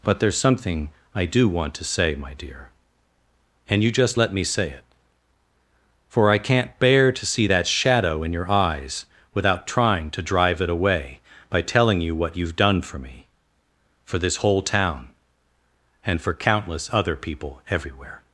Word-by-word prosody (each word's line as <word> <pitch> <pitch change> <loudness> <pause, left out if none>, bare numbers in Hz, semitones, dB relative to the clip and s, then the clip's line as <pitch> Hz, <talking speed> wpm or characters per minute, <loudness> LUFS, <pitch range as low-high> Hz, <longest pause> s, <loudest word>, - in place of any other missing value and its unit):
But 100 -1 +1
there's 105 -3 +1
something 95 - 0 0.2
I 90 - -1
do 120 +9 +3
want 85 -6 -3
to - - -10
say, 80 -3 0
my 70 0 -12
dear, - - -16 1.0
and 105 +1 +3
you 115 - +3
just 125 0 +2
let 115 -4 +2
me 95 -2 -2
say - - -1
it, - - -17 1.2
for 105 -3 +3
I 105 - +5
can't 125 +4 0
bear 130 0 +6
to 130 - -6
see 110 -4 +2
that 90 -3 +2
shadow 115 -12 +2
in 80 +1 -5
your 85 +3 -5
eyes 80 -10 -1 0.3
without 95 -3 0
trying 100 -11 +1
to 90 +5 -7
drive 90 +1 +1
it 90 - -1
away 85 -6 -1 0.3
by - - +1
telling 115 -7 +3
you 80 0 -3
what 85 0 -3
you've 85 -2 -6
done 100 -3 +4
for - - -12
me, 65 -2 -18 0.8
for 90 - -5
this 90 0 0
whole 100 -2 +1
town, 90 - -1 1.0
and 85 - -1
for - - -2
countless 105 -8 -1
other - - 0
people - - -11
everywhere." - - -7
95 Hz, 170 wpm, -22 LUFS, 85-105 Hz, 1.2 s, bear